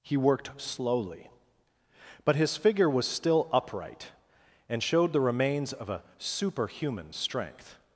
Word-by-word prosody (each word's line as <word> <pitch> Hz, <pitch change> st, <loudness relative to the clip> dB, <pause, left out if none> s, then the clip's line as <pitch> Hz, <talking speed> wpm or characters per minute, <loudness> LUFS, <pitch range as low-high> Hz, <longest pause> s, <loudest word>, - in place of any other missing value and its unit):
He 145 Hz, -, -1 dB
worked 135 Hz, 0 st, +1 dB
slowly, 125 Hz, -9 st, -3 dB, 1.0 s
but 150 Hz, -, +5 dB
his 155 Hz, 0 st, +2 dB
figure 200 Hz, -5 st, +5 dB
was 130 Hz, -4 st, +2 dB
still 165 Hz, -1 st, +2 dB
upright, 125 Hz, 0 st, -2 dB, 0.6 s
and 115 Hz, 0 st, -3 dB
showed 165 Hz, +6 st, +3 dB
the 150 Hz, -, +4 dB
remains 135 Hz, +2 st, +1 dB
of 115 Hz, -5 st, -11 dB
a 95 Hz, -4 st, -6 dB
superhuman 145 Hz, -, -4 dB
strength. -, -, -5 dB
135 Hz, 130 wpm, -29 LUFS, 120-155 Hz, 1.0 s, but